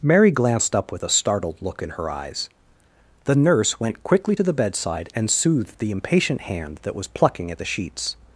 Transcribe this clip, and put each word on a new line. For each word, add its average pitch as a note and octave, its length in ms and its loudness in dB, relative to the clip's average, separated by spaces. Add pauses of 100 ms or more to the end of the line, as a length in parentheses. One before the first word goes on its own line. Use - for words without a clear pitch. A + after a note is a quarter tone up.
Mary F#3 300 6
glanced A#2+ 440 2
up G2+ 160 0
with F2+ 120 -10
a - 60 -6
startled F2+ 520 0
look F#2 200 -6
in E2 100 -6
her D#2+ 180 -6
eyes. C#2+ 400 -8 (760)
The C#3+ 100 2
nurse C#3+ 440 2
went A2+ 240 -4
quickly G3 320 2
to G#3 80 0
the F3+ 100 0
bedside F#2 600 -4
and A2 140 -2
soothed - 500 2
the G#2+ 120 -2
impatient - 520 0
hand D#2+ 400 -8
that G#2 120 -6
was G2+ 140 -8
plucking F2+ 420 0
at E2+ 80 -10
the - 80 -10
sheets. - 520 -8 (180)